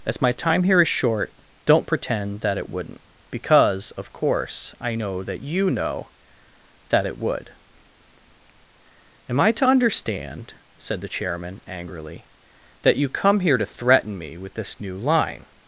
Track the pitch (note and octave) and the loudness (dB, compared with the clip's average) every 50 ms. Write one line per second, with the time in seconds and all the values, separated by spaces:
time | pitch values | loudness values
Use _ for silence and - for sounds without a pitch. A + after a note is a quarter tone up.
0 | - A2+ A#2 - C#3+ B2 B2 - - E3 E3 F3+ F3+ F#3+ G3 F3+ E3 - - - | -4 -4 -2 0 0 0 0 0 0 0 2 2 4 4 4 4 4 4 2 0
1 | - A#2+ A2+ G#2+ G2 - - - - - _ _ _ - D3+ E3 - - E3 D3+ | 0 0 2 0 -2 -4 -6 -20 -20 -20 _ _ _ 4 4 4 4 0 -2 -2
2 | - - A#2+ G#2 G2+ G2+ G2+ G#2+ G#2+ G#2 G2 G2 - - F#2+ F2+ E2+ - - - | 0 -2 -2 -2 -2 -4 -4 -2 -2 -2 -2 -2 -4 -4 -6 -6 -6 -6 -12 -18
3 | - _ _ _ _ _ - A#2+ - - D#3 D3 B2 G#2+ F#2+ F#2+ G2 - - - | -20 _ _ _ _ _ -10 -8 2 4 6 6 6 4 2 0 -4 -6 -6 -8
4 | G2+ - - - D3+ D3 A#2 D#2+ C2 - - - - - - - B2 A#2+ A2+ A2+ | -12 -12 -6 -2 0 2 2 0 0 -2 -2 -4 -4 -4 -8 -6 -6 -4 -2 -2
5 | A2 G2+ F#2+ F#2 F#2+ G2+ F#2+ - - C#3+ D#3+ F#3 G3 F#3 C3+ F#2 E2 D#2 C#2 - | -2 -2 -2 -4 -4 -4 -6 -6 -6 -4 -2 0 2 2 2 0 0 -2 -2 -4
6 | - - - _ - - - - - - - _ - - _ _ - - - G#2+ | -8 -12 -18 _ -20 -20 -20 -20 -20 -20 -20 _ -20 -20 _ _ -4 0 0 0
7 | F#2+ F#2+ B1+ A#1 A2+ G#2+ C#2 - - - - - - _ - - - - _ _ | 2 0 -4 -4 -2 -2 -2 -4 -6 -12 -20 -20 -20 _ -20 -20 -20 -20 _ _
8 | _ _ _ _ - _ - _ _ - _ - - _ _ _ _ - _ - | _ _ _ _ -20 _ -20 _ _ -20 _ -20 -20 _ _ _ _ -20 _ -20
9 | _ - _ _ _ - B2 C3 E3 G#3+ A3+ - C4+ B3+ C4+ C4 B3+ - - - | _ -20 _ _ _ -2 0 2 2 2 2 2 2 4 4 4 4 2 0 -2
10 | - - G#2 E2+ C#2+ C#2 D2 E2+ A2+ - - - _ _ - - - - A2 F2+ | -4 -4 -4 -4 -6 -8 -10 -12 -12 -14 -16 -20 _ _ -18 -10 -6 -4 -4 -4
11 | F#2 G2 - - G2+ F#2 F2 F2 F2 F2+ F#2+ - - - F#2 F2+ F2 F#2 F#2 E2 | -4 -6 -6 -4 -4 -4 -4 -4 -6 -8 -10 -12 -12 -12 -10 -10 -10 -10 -10 -10
12 | D#2 D#2 E2 A2 - _ _ _ _ _ - - - - - _ - C3+ - B2 | -10 -10 -12 -14 -16 _ _ _ _ _ -20 -20 -20 -20 -20 _ 2 2 4 4
13 | C#3+ C3 - - - G3 G#3 G3+ F3+ F3 C3+ A2+ G#2 - - - A#2+ B2 C3 - | 0 -2 -2 2 2 4 4 4 4 2 2 2 0 -4 -6 -2 4 4 4 4
14 | - G#2+ G2+ F2+ D#2+ D2 D2+ F2 F#2+ F#2 - - G2+ - - - G#2 G2 F#2 F#2+ | 4 -2 -8 -8 -8 -10 -10 -10 -12 -8 -6 -4 -4 -4 -4 -4 -6 -8 -6 -4
15 | A2 C#3 E3 D#3 G2+ D#2+ B1+ A1+ - - _ _ _ | 0 2 2 2 2 0 -6 -12 -16 -20 _ _ _